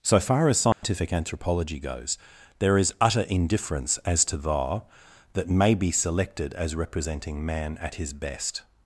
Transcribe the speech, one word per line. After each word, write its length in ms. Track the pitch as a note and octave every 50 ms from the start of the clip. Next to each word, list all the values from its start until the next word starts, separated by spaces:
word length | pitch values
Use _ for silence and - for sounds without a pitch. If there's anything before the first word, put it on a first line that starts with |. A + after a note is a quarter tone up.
| _
So 160 | - A2 G2
far 280 | - - C3 C#3 E3
as 100 | D3+ A#2
scientific 560 | - - A#2+ A2 - - - G2 - F2+ - -
anthropology 680 | - E2+ - - - - F2+ F2 F2 E2 D#2 D#2+ C#2
goes 380 | C#2+ C2+ B1+ B1 A#1+ - - - - - - - - _ _
there 200 | _ G2+ F#2+ G2
is 160 | G2 F#2+ - - _
utter 200 | A#2 A2+ G#2 A#2
indifference 760 | F#2+ - G2+ F#2 F2 E2 G#2 G#2 - - D#2+ C#2 B1+ - - -
as 240 | _ - F2 F2 -
to 120 | - -
the 440 | D2+ C#2+ D#2 D2+ C#2+ C2 C2+ F2 G#2+ - _ - - - - - - _ _ _
that 160 | F#2+ E2 E2+
may 240 | F2+ F#2 G2 G#2+ A2+
be 180 | F#2 G2 F2
selected 640 | D#2+ - - E2+ E2+ F#2 F#2+ - - - D#2+ C#2 -
as 220 | - E2+ D#2 D#2
representing 720 | D#2+ E2 - - F2+ D2+ D#2 D#2 D2 - D#2+ D2+ D2 D#2
man 320 | D#2+ D#2+ D#2+ D#2 D#2 D#2 -
at 160 | D#2+ D#2+ -
his 180 | - E2+ C#2+ C#2+
best. 500 | C#2+ D#2 C#2+ - - - - - - - _ _ _ _